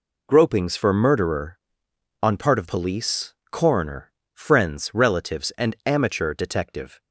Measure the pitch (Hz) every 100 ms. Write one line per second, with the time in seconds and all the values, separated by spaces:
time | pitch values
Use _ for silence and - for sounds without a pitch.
0 | _ _ _ 147 165 107 87 - 104 98
1 | 123 139 85 76 76 - _ _ _ _
2 | _ _ 110 101 147 120 87 95 90 98
3 | - - - _ _ - 165 110 76 69
4 | - _ _ - - 143 87 73 - 107
5 | 123 87 - 78 - - 117 - - 147
6 | 123 - 80 76 90 104 87 76 65 -
7 | _